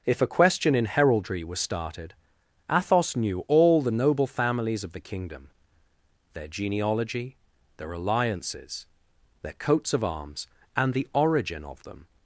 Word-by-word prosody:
If 125 - 0
a - - +4
question 175 -3 +4
in 120 -3 +2
heraldry 110 -9 +2
was 90 +2 -7
started, 85 -3 -6 0.6
Athos 175 0 +3
knew 105 -7 -2
all 160 +2 +6
the 125 -4 -1
noble 140 +4 +2
families 120 -4 -2
of 90 -4 -11
the - - -11
kingdom, 85 -9 -11 0.8
their 75 - -11
genealogy, 110 - -3 0.4
their 80 - -10
alliances, 105 +3 -3 0.6
their - - -9
coats - - 0
of - - +1
arms, 75 -3 -6 0.3
and 130 0 +1
the 135 +1 -2
origin 140 - +1
of 70 -2 -16
them. - - -18
115 Hz, 140 wpm, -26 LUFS, 90-135 Hz, 0.8 s, all